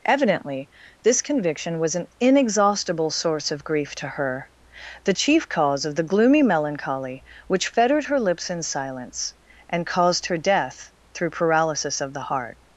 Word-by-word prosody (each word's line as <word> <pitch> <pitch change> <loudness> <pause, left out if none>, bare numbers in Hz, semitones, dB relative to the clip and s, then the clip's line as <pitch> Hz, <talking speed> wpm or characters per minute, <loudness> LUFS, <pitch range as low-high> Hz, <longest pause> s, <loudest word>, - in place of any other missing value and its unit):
Evidently 155 - +1 0.4
this 240 +3 +5
conviction 170 - -2
was 160 -1 0
an 175 -1 -4
inexhaustible 205 - +3
source 155 -1 -1
of 150 -1 -6
grief 150 -2 -3
to 145 - -8
her, 135 -2 -5 0.5
the 195 - +2
chief 295 - +3
cause 140 -3 0
of 150 -1 -5
the 170 - 0
gloomy 230 - +5
melancholy 145 - -1 0.2
which 190 0 +1
fettered 285 +6 +2
her 290 -1 0
lips 180 -7 -1
in 175 -2 -6
silence 135 -4 -5 0.3
and 170 -1 -3
caused 180 -2 +2
her 175 -3 -2
death 195 +5 -1 0.2
through 175 -2 -3
paralysis 160 -4 +1
of 140 -1 -6
the 140 - -7
heart. - - -5
165 Hz, 155 wpm, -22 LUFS, 145-200 Hz, 0.5 s, this